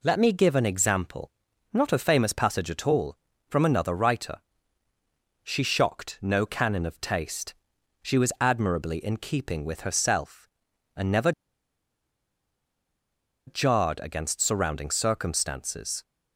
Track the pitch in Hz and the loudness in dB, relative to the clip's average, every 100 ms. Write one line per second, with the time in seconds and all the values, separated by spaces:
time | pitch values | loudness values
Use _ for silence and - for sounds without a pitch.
0 | 156 180 233 185 185 135 113 92 110 95 | 2 4 4 6 4 6 2 2 2 2
1 | 87 - - _ _ _ _ 220 285 139 | -2 -10 -14 _ _ _ _ 0 2 2
2 | - 147 107 - 110 - 85 80 139 147 | 4 4 4 2 0 0 -4 -4 0 0
3 | 73 - _ _ _ 143 160 113 85 87 | -2 -10 _ _ _ 2 4 2 0 2
4 | 113 120 - - _ _ _ _ _ _ | 2 0 -6 -14 _ _ _ _ _ _
5 | _ _ _ _ - - 131 - 110 - | _ _ _ _ -8 -4 -2 2 0 0
6 | - - 98 98 107 - 117 101 82 - | -16 -8 0 0 0 -2 -2 0 -4 -6
7 | - 92 80 - - - _ _ _ _ | -4 -4 -4 -10 -12 -16 _ _ _ _
8 | - 131 123 - 127 117 101 85 80 80 | 0 2 2 2 0 2 2 0 -2 -6
9 | 101 110 - 147 - 82 73 78 98 - | -4 -6 -4 -6 -4 -6 -6 -6 -4 -2
10 | - 95 73 - _ _ _ _ _ - | 0 -2 -4 -18 _ _ _ _ _ -6
11 | 95 107 143 - _ _ _ _ _ _ | 0 2 2 -2 _ _ _ _ _ _
12 | _ _ _ _ _ _ _ _ _ _ | _ _ _ _ _ _ _ _ _ _
13 | _ _ _ _ - - 139 113 85 78 | _ _ _ _ -14 -2 2 4 2 -2
14 | 82 80 78 - - 104 85 76 73 - | -6 -6 -6 -4 -2 0 0 -2 -6 -2
15 | 113 110 90 78 - 67 - - 52 - | -2 -2 -4 -4 -4 -6 -10 -10 -10 -10
16 | _ _ _ | _ _ _